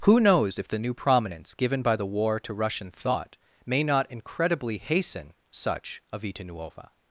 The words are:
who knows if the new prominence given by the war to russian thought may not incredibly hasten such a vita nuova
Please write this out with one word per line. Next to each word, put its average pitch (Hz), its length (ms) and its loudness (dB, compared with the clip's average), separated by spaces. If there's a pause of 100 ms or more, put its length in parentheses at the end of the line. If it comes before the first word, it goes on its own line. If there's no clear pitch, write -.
who 220 140 10
knows 165 380 4
if 101 100 -6
the 107 120 -4
new 123 160 -2
prominence 104 580 0
given 127 300 -2
by 117 120 4
the 104 120 -4
war 110 320 0
to - 140 -10
russian 104 360 -4
thought 110 480 -4 (300)
may 131 160 0
not 139 260 2
incredibly 127 720 -4
hasten 143 540 -4 (180)
such - 500 -6 (100)
a 107 60 -8
vita 98 260 -8
nuova 82 480 -12 (180)